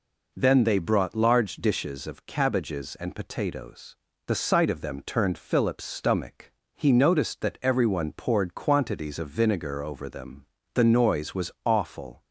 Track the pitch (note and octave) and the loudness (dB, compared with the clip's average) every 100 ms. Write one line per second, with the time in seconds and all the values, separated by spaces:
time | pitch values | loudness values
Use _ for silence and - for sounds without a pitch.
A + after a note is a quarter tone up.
0 | _ _ _ - B2+ C3+ A2 G2+ E2+ G#2+ | _ _ _ 0 4 6 4 2 2 2
1 | F#2 A2 A2+ B2 G#2 - G#2 - D2 C#2 | 2 0 2 2 0 -2 -2 -2 -6 -8
2 | D2+ C#2+ - - C3+ G2+ D#2 D2 C2+ - | -10 -12 -10 -2 0 0 -4 -8 -8 -8
3 | F2 - - - G2 C#2+ A#1 - - - | -8 -8 -8 -4 -4 -6 -14 -18 -20 -20
4 | _ _ - A2+ - F3 D3 D#2 D2+ C#2 | _ _ -4 -4 0 2 2 -2 -6 -8
5 | - - G2 F2 - D3+ G2+ - - - | -4 0 0 -2 -2 0 0 -4 -12 -4
6 | B2 G2+ C2 _ - _ _ _ D3 B2 | -2 -2 -4 _ -20 _ _ _ 4 4
7 | C#3+ D3+ A#2 - G#2 - B2+ B2+ A#2 F#2 | 4 2 0 -4 -6 -2 -2 2 2 2
8 | D#2 - - A2 F#2 - - C#3+ C3 F#2 | -2 -4 -2 0 0 -4 0 0 0 -4
9 | D2+ D2+ D2+ D#2+ A2+ F#2+ D2+ C#2+ D2 C#2 | -6 -6 -6 0 2 2 -4 -6 -6 -8
10 | C#2 C2+ B1+ C#2 _ _ _ - A#2 A#2+ | -8 -10 -12 -16 _ _ _ 2 4 6
11 | A#2 D#2+ D#2 F#2+ F2+ - A#2 A2 F2 - | 4 2 -2 -4 -4 -4 0 0 0 -10
12 | C2 A#1+ _ | -14 -16 _